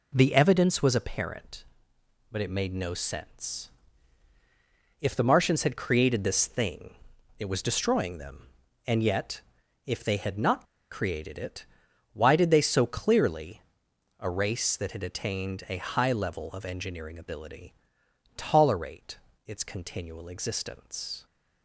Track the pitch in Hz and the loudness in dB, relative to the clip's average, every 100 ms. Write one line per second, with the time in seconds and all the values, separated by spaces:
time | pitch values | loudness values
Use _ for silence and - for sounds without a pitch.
0 | _ 131 135 135 160 185 180 - 139 113 | _ 4 6 8 6 6 4 4 2 2
1 | - - 82 - - - - _ _ _ | -2 -6 -6 -8 -14 -18 -20 _ _ _
2 | _ _ _ 107 95 95 95 92 90 90 | _ _ _ -4 -2 -2 -2 -2 -4 -4
3 | - 80 - - - - - _ _ _ | -6 -6 -10 -12 -10 -10 -14 _ _ _
4 | _ _ _ _ _ _ _ _ _ _ | _ _ _ _ _ _ _ _ _ _
5 | 143 - 120 160 - 160 143 - - 123 | -2 2 4 4 4 0 0 -4 2 4
6 | 127 113 98 - - - 104 78 - - | 4 2 0 0 -2 -2 -4 -4 -16 -20
7 | - - _ - 101 95 123 - - 247 | -20 -20 _ -10 -6 -2 -2 -2 0 0
8 | 92 87 71 69 - _ _ _ - 113 | -2 -8 -12 -16 -20 _ _ _ -2 2
9 | 110 98 - - _ _ _ _ - 117 | 2 0 -4 -14 _ _ _ _ -6 -4
10 | - 101 107 95 143 269 _ _ _ - | 0 0 -2 0 0 0 _ _ _ -4
11 | 98 78 78 76 107 - - _ _ _ | -4 -4 -8 -10 -10 -12 -20 _ _ _
12 | _ 101 120 160 170 156 - 143 120 - | _ 4 6 6 6 6 6 2 2 0
13 | - 226 120 78 80 107 _ _ _ _ | 2 4 4 0 -10 -14 _ _ _ _
14 | _ _ 95 90 104 120 - - 98 104 | _ _ -4 0 -2 0 -4 -4 -6 -6
15 | 90 - 110 95 95 95 - 90 - - | -8 -6 -4 -4 -4 -6 -8 -8 -2 0
16 | 127 117 92 80 80 95 92 90 92 85 | 2 0 -2 -4 -10 -8 -8 -6 -8 -8
17 | 78 82 82 76 78 80 87 _ _ _ | -12 -12 -10 -10 -10 -16 -18 _ _ _
18 | _ _ _ - - 156 147 87 73 78 | _ _ _ -14 2 4 6 2 -4 -12
19 | - - _ _ - 104 - 98 87 101 | -18 -20 _ _ -16 -10 -8 -8 -8 -10
20 | 85 82 85 92 - - - - _ - | -10 -12 -12 -8 -6 -6 -8 -14 _ -12
21 | - - _ _ _ _ | -10 -12 _ _ _ _